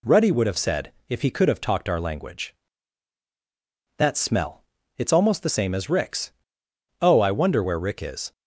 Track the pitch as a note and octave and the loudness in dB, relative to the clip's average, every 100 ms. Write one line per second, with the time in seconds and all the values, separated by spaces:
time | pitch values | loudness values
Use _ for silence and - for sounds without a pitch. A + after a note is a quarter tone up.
0 | A2 F#3 A3 B2 A2 F2+ - D2+ C#2+ _ | 4 4 4 2 0 -2 -4 -4 -6 _
1 | _ B2 C3+ - F3 A2+ - F#2+ - E2+ | _ -4 -4 2 0 2 -2 -2 -2 -4
2 | E2 D#2 - - - _ _ _ _ _ | -4 -8 -12 -12 -14 _ _ _ _ _
3 | _ _ _ _ _ _ _ _ _ - | _ _ _ _ _ _ _ _ _ -2
4 | D3 - - G#2 D#2 - _ _ _ - | 0 0 0 0 -2 -10 _ _ _ -8
5 | A#2+ E3 G#3+ G3+ D#3+ - F#2+ F#2+ - F3 | 2 4 4 0 -2 -2 0 -2 -2 -2
6 | - - - _ _ _ _ _ _ _ | -2 -10 -12 _ _ _ _ _ _ _
7 | F3+ C3+ G2 G2+ F#3+ C#3 F#2 E2+ F#2 - | 4 6 4 2 2 2 0 -2 -4 -6
8 | D2 C2+ - _ | -10 -10 -14 _